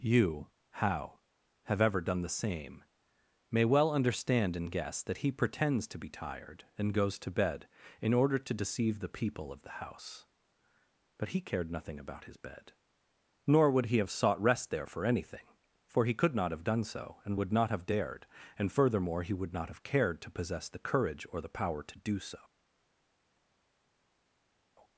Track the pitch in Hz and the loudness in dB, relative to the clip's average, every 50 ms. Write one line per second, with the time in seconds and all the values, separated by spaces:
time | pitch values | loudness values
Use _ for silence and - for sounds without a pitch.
0 | - 110 117 123 107 85 78 73 71 - _ _ _ _ - - 110 101 90 76 | 2 6 6 6 6 6 2 -4 -8 -12 _ _ _ _ -4 0 0 0 0 0
1 | 69 - - _ _ _ _ _ _ _ _ _ _ - 107 95 110 110 98 92 | -6 -10 -14 _ _ _ _ _ _ _ _ _ _ -2 2 2 2 2 2 0
2 | 82 98 92 90 87 87 - - - 107 90 80 71 67 71 76 - _ _ _ | 0 0 -2 -2 -2 -4 -4 -4 -4 -4 -4 -4 -8 -12 -16 -18 -20 _ _ _
3 | _ _ _ _ _ _ _ _ _ _ 117 113 117 113 131 143 151 160 147 143 | _ _ _ _ _ _ _ _ _ _ 2 4 4 6 6 6 4 4 2 2
4 | 127 123 110 - - - 127 120 104 90 85 87 85 85 87 90 76 73 - - | 2 2 0 0 0 2 2 4 4 2 0 -2 -4 -2 -2 -4 -4 -4 -8 -8
5 | - - 92 - - 139 131 - 123 110 - - 151 151 143 110 - - - 82 | -4 -4 -4 -2 -2 -4 0 0 -2 -2 0 0 0 2 2 0 -2 -4 -10 -12
6 | - 123 - - - 73 69 65 - - 78 - - _ _ - 104 104 101 104 | -12 -12 -10 -8 -8 -8 -8 -10 -12 -16 -18 -20 -20 _ _ -2 -2 0 2 2
7 | 101 101 95 - - 98 90 113 98 87 73 64 - _ _ - - - - _ | 2 2 0 -4 -8 -4 0 2 2 2 0 -4 -10 _ _ -20 -20 -20 -14 _
8 | - 110 120 123 135 139 135 131 131 - 120 104 101 - - - 117 110 107 98 | 0 2 4 4 4 4 2 -2 -2 -4 -4 -2 -2 -4 -2 0 0 0 0 -2
9 | 107 - - - 117 104 - - 80 69 67 67 _ - - - - - - - | -6 -8 -4 -4 -4 -4 -4 -6 -10 -10 -10 -12 _ -14 -12 -10 -10 -12 -12 -16
10 | - - - - - _ _ _ _ _ _ _ _ _ _ _ _ _ _ _ | -16 -16 -16 -18 -20 _ _ _ _ _ _ _ _ _ _ _ _ _ _ _
11 | _ _ _ - - 87 85 95 - - - 92 87 82 82 80 - - 78 71 | _ _ _ -6 -4 -2 -2 -4 -4 -2 -2 -2 -2 -2 -6 -8 -6 -8 -12 -10
12 | 69 71 73 - - - - - - 65 - - - - _ _ _ _ _ _ | -10 -12 -12 -12 -14 -16 -16 -14 -14 -14 -14 -16 -20 -20 _ _ _ _ _ _
13 | _ _ _ _ _ _ _ _ _ - 143 156 156 143 131 131 120 104 123 113 | _ _ _ _ _ _ _ _ _ 4 6 6 6 6 6 4 2 4 2 2
14 | 101 - - - - 107 98 87 98 117 127 - - - - 76 71 71 - 82 | 2 0 0 2 4 4 4 4 4 2 2 2 -2 -6 -6 -6 -6 -6 -6 -2
15 | 90 117 123 92 73 - - - - _ _ _ _ _ _ _ _ _ - 127 | 0 2 2 0 -2 -6 -14 -18 -18 _ _ _ _ _ _ _ _ _ 0 2
16 | 117 120 113 - - 170 131 107 92 85 82 80 85 113 110 117 107 - - - | 2 2 2 2 2 2 2 0 0 0 -2 -2 0 0 0 0 0 -2 -6 -10
17 | - - - - _ 101 101 98 101 90 107 113 113 107 113 87 90 - 104 104 | -10 -10 -14 -12 _ -4 -2 -2 0 2 4 2 4 2 0 -4 -2 0 0 0
18 | 85 65 65 - - _ - - - - - - 104 95 - - 139 131 110 101 | 0 -2 -6 -12 -16 _ -20 -20 -20 -20 -4 -2 -2 0 4 4 4 6 4 2
19 | 92 87 82 87 87 87 104 90 95 85 90 87 80 - - - _ - - 139 | 2 0 0 -2 -2 -2 -2 -2 -2 -4 -4 -6 -6 -6 -10 -14 _ 0 2 2
20 | 123 90 82 76 - - - - 87 82 90 80 - - - - _ - - 139 | 2 2 0 -4 -10 -10 -6 -6 -4 -4 -4 -6 -6 -10 -12 -10 _ 0 0 2
21 | 117 82 76 - - - - 85 78 82 - - 101 92 80 73 73 - - - | 2 0 -2 -6 -10 -8 -8 -8 -8 -8 -6 -4 -2 -2 -2 -4 -8 -12 -16 -8
22 | _ 110 104 92 - - - - - _ _ _ _ _ _ _ _ _ _ _ | _ -4 -4 -2 -4 -10 -16 -16 -18 _ _ _ _ _ _ _ _ _ _ _
23 | _ _ _ _ _ _ _ _ _ _ _ _ _ _ _ _ _ _ _ _ | _ _ _ _ _ _ _ _ _ _ _ _ _ _ _ _ _ _ _ _
24 | _ _ _ _ _ _ _ _ _ _ _ _ _ _ _ _ _ _ _ | _ _ _ _ _ _ _ _ _ _ _ _ _ _ _ _ _ _ _